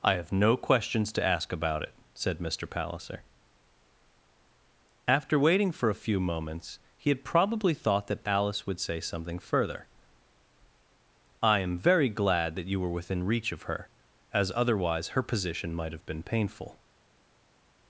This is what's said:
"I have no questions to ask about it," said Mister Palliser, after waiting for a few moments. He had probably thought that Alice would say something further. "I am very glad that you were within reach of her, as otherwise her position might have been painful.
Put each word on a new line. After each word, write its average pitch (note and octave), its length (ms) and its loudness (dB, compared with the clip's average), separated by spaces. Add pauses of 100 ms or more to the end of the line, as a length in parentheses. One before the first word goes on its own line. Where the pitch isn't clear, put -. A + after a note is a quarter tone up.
"I G2 120 4
have F2 160 -6
no G#2 260 4
questions A2+ 540 0
to F#2+ 120 0
ask F2 300 0
about D#2+ 300 -2
it," - 100 -10 (220)
said E2+ 260 -2
Mister E2 240 -4
Palliser, - 580 -8 (1800)
after D3 300 2
waiting F3 340 4
for A2+ 200 2
a - 140 -6
few G#2 140 2
moments. E2 600 -4 (180)
He - 140 0
had C#3 120 -2
probably G3 520 2
thought G#2 320 0
that G2+ 200 -4
Alice G2+ 400 0
would F#2+ 120 -4
say E2 200 -4
something E2+ 380 -6
further. G2+ 500 -2 (1600)
"I G#2+ 160 4
am F2+ 180 0
very D3 320 4
glad F2+ 460 0
that F2 100 -6
you F#2+ 140 -2
were F2+ 100 0
within F2 340 -2
reach A2 280 -2
of E2 120 -10
her, - 260 -6 (440)
as G2+ 220 2
otherwise F#2+ 540 0
her C3+ 120 0
position F2+ 540 -4
might E2 160 -4
have D#2+ 160 -12
been D#2+ 160 -6
painful. - 580 -4 (1080)